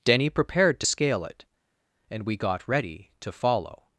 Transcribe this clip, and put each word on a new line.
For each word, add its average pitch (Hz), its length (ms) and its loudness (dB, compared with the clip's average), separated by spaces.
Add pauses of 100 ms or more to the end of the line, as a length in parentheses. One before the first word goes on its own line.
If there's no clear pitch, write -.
Denny 131 280 4
prepared 165 480 2
to - 80 -2
scale 127 420 -2
it, - 180 -18 (680)
and 110 160 -6
we 110 100 -2
got 92 300 -2
ready 110 540 -4
to 101 100 -8
follow. 113 540 -2 (140)